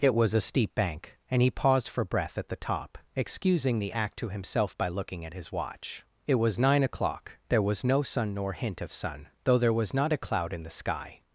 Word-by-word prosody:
It 135 -4 +5
was 115 -2 +4
a 110 - +5
steep 115 +1 +2
bank, 90 -8 -3
and 125 -1 +4
he 130 - +5
paused 130 -3 +3
for 120 - -1
breath 90 - -2
at - - -5
the - - -3
top, - - -5 0.2
excusing 155 -11 +2
the 100 -1 -3
act 110 -2 -2
to 115 - -4
himself 100 +1 -1
by - - 0
looking 90 -2 -6
at 80 - -10
his 90 -3 -9
watch. - - -6 0.2
It 140 - +4
was 115 -3 +2
nine 140 +3 +5
o'clock. 135 - -3
There 115 -3 +4
was 100 +1 +1
no 135 +3 +3
sun 115 -7 0
nor 100 -1 -3
hint 85 - -5
of - - -7
sun, - - -4 0.2
though 125 -1 +6
there 120 -2 +4
was 115 +1 0
not 140 +4 +2
a 155 - +2
cloud 85 -8 -2
in 85 -1 -6
the 80 - -11
sky. 80 - -4
115 Hz, 235 wpm, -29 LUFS, 100-130 Hz, 0.2 s, though